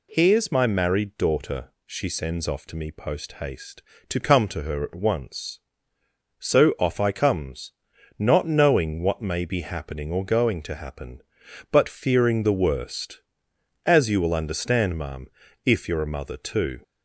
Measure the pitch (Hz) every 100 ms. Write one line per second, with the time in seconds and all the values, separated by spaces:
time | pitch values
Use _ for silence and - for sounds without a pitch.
0 | _ - 175 220 - 131 123 98 90 98
1 | 104 - 87 76 - 67 - _ _ -
2 | 87 - 82 85 80 71 - 80 78 -
3 | - 73 - - 71 65 - - _ -
4 | _ 104 - 139 104 82 76 73 73 87
5 | 107 82 64 - - - _ _ _ _
6 | _ _ _ _ - 127 156 - 87 -
7 | 101 - 143 90 69 64 - _ _ _
8 | _ - 107 165 165 151 147 113 80 80
9 | 90 - 101 87 87 90 82 85 - 76
10 | 76 90 95 113 120 87 71 73 69 -
11 | 64 64 _ _ - - - 147 - -
12 | 135 127 120 113 107 95 90 67 58 -
13 | - - _ _ _ _ _ _ - 170
14 | 113 101 85 82 76 - - 123 98 82
15 | 71 67 64 _ - _ - 110 - 80
16 | 76 73 69 67 - 110 76 62 _ _